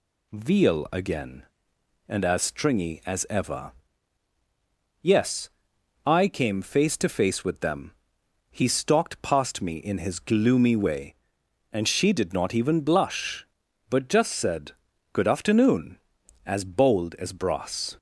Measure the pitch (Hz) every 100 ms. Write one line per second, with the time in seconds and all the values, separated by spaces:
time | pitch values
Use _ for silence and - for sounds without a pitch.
0 | _ _ _ 104 117 202 135 80 71 92
1 | 95 80 64 65 - _ _ _ _ _
2 | - 104 90 90 - - 151 113 85 80
3 | - 92 - 104 80 69 71 - _ _
4 | _ _ _ _ _ _ _ _ _ _
5 | 156 180 - - - _ _ _ _ _
6 | - 165 196 - 120 98 - 143 151 -
7 | 180 - 98 - 92 82 82 73 69 _
8 | _ _ _ _ _ - 123 - - 156
9 | 170 - - 139 127 - 90 80 98 98
10 | 92 85 - 110 113 127 120 113 95 71
11 | 71 _ _ _ _ _ _ 110 110 -
12 | 190 185 90 92 90 117 127 165 143 180
13 | 165 - - - - _ _ _ _ 131
14 | 127 - 226 - 101 82 73 - _ _
15 | _ - 101 135 - 220 262 107 - -
16 | _ _ _ _ - 98 95 90 135 98
17 | 85 - 90 92 90 73 - - - -